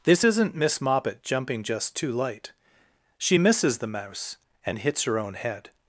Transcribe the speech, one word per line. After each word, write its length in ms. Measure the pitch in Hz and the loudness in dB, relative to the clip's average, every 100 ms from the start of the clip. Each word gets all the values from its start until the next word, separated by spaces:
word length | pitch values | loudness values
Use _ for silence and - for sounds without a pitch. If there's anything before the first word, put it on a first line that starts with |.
This 220 | - 175 | 6 6
isn't 320 | 233 220 208 160 | 6 4 0 2
Miss 240 | 151 - | 0 0
Moppet 440 | 135 131 113 98 | 0 2 0 -8
jumping 380 | - 131 131 117 | -4 -4 -2 -6
just 340 | 104 110 - - | -4 -4 -4 -6
too 160 | 147 | -4
light; 400 | 120 131 107 - _ _ _ _ _ _ _ | -2 -4 -6 -16 _ _ _ _ _ _ _
she 200 | - | 2
misses 440 | 190 190 226 156 117 | 6 6 4 2 0
the 80 | 113 | -6
Mouse 500 | 104 101 101 - - _ _ - | -6 -10 -12 -14 -16 _ _ -6
and 120 | 87 | -2
hits 260 | 131 143 | -2 -2
her 140 | - 110 | -2 -2
own 160 | 104 | -4
head. 360 | 98 120 101 - _ | -6 -8 -8 -14 _